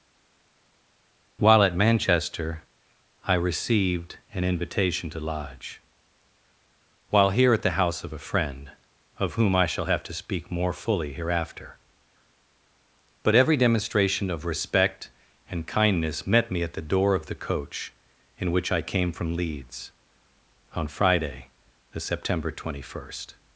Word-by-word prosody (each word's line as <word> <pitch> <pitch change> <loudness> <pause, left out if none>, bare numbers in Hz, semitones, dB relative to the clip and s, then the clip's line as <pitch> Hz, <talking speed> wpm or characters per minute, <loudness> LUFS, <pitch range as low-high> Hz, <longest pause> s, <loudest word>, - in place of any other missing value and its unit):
While 110 0 +8
at 95 -3 +4
Manchester, 85 -6 +1 0.6
I 95 - +4
received 90 0 0 0.2
an 90 -2 -2
invitation 90 0 -1
to 80 +1 -8
lodge 75 -2 -7 1.3
while 100 -2 +5
here 125 +4 +5
at 110 - 0
the - - +1
house 85 -2 0
of 80 - -8
a 80 - -9
friend, 70 -6 -3 0.5
of - - -2
whom 110 -5 +3
I 90 0 +5
shall 80 - -2
have - - 0
to - - -9
speak 90 -1 -6
more 90 0 -1
fully 85 -11 -2
hereafter; 85 +2 -4 1.5
but 110 - +4
every 130 +6 +7
demonstration 110 -6 +2
of 85 0 -5
respect 80 -2 0 0.4
and 85 -3 -6
kindness 95 -8 +1
met 115 +4 +3
me 85 -2 -1
at 85 0 -5
the - - -6
door 95 +5 +2
of 80 -5 -2
the - - -7
coach 70 - -5 0.5
in 90 - -1
which 90 +1 0
I 85 -3 +2
came 90 +1 -1
from 85 0 -4
Leeds, 70 -8 -6 0.8
on 80 - -2
Friday, 75 -6 0 0.4
the - - -6
September - - -2
twenty 70 -4 -9
first. - - -10
90 Hz, 140 wpm, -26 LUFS, 80-100 Hz, 1.5 s, While